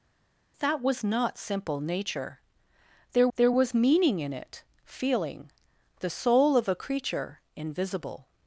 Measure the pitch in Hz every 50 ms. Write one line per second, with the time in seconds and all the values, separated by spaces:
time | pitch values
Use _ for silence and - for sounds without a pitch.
0 | _ _ _ _ _ _ _ _ _ _ _ _ 302 277 311 277 240 262 254 -
1 | - 202 214 240 254 - - - - - 202 196 196 - 147 143 147 160 175 185
2 | 202 - - 143 131 - 139 _ _ _ _ _ _ _ _ _ _ _ _ _
3 | _ _ - 247 247 254 - - 240 247 240 254 262 240 - 226 233 262 294 359
4 | 381 294 208 170 147 139 139 127 - _ - - _ _ _ _ _ - - -
5 | 254 269 262 214 170 147 - - - 147 _ _ _ _ _ _ _ _ _ _
6 | - 175 - - - 247 233 254 277 302 285 254 220 - 185 - - - 269 277
7 | - - - 143 - 139 147 _ _ _ _ - 156 160 147 180 190 185 196 180
8 | 147 127 - - - _ _ _ _